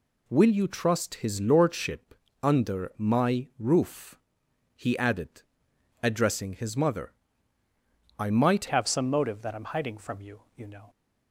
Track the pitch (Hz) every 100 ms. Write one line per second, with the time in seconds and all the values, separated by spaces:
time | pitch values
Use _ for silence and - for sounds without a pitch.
0 | _ _ _ 123 226 202 190 - 170 175
1 | - - 117 101 101 156 170 - - 73
2 | _ - _ _ 139 147 104 95 92 -
3 | 107 120 123 123 127 - 113 170 120 -
4 | - - _ _ _ _ _ _ 123 -
5 | 123 101 78 - _ _ _ _ _ _
6 | 120 110 110 - 98 92 113 113 156 95
7 | - _ _ _ _ _ _ _ _ _
8 | _ - 104 107 151 202 - 135 113 -
9 | 127 147 127 104 113 107 117 160 135 107
10 | - 107 101 104 _ - 104 101 98 _
11 | _ _ _